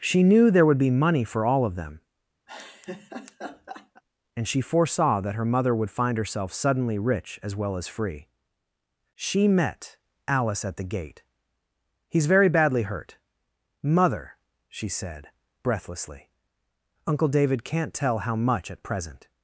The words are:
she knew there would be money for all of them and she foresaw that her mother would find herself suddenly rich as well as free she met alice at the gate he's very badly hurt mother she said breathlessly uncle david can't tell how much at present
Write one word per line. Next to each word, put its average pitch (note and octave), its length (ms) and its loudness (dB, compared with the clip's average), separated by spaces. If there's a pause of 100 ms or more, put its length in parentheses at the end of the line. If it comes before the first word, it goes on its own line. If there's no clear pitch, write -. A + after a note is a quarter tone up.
she F#3 200 2
knew A3 260 8
there F3+ 160 6
would D3 140 6
be C3+ 100 4
money C#3 340 2
for A2 220 -2
all C3 180 2
of G2 120 -2
them D#2 260 -10 (2250)
and A#2 100 -4
she C3+ 140 -2
foresaw D3 640 0
that G2+ 140 -4
her A2+ 100 -4
mother B2 280 2
would A2 160 -2
find B2 280 -2
herself G2+ 340 -6
suddenly B2+ 480 -2
rich G#2+ 420 -4
as G2+ 140 -8
well G2+ 220 -4
as F2+ 100 -8
free D#2+ 400 -8 (880)
she - 320 0
met F3+ 500 0 (300)
alice B2 380 -2
at F#2+ 100 -6
the F#2 140 -8
gate F2 340 -8 (840)
he's D#3+ 240 0
very G3 160 6
badly D3 340 2
hurt G2 360 -8 (680)
mother C#3 520 0 (320)
she - 200 -8
said D#2 400 -10 (340)
breathlessly F2 680 -6 (760)
uncle D#3 220 0
david C3+ 340 2
can't D#3+ 320 -4
tell A#2+ 240 -2
how A2+ 160 -4
much A2+ 380 -2
at E2+ 100 -16
present D#2+ 460 -8 (160)